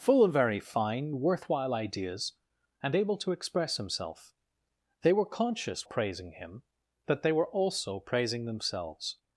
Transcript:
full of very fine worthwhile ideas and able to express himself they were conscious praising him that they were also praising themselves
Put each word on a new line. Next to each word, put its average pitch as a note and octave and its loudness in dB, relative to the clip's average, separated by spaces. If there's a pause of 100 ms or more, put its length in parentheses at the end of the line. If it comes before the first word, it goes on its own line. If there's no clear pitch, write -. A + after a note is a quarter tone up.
full C4 8
of F3+ 6
very A#2+ 4
fine B2 -2
worthwhile C#3 0
ideas G2+ -4 (480)
and C#3 -2
able G3+ 2
to F#3+ -2
express E3+ -2
himself F2 -6 (720)
they E3 8
were G3+ 4
conscious A3 -4
praising F#2 -4
him F2+ -14 (440)
that C#3+ 0
they D#3+ 2
were D#3+ 2
also F#3 -2
praising A#2+ -2
themselves F#2+ -6 (200)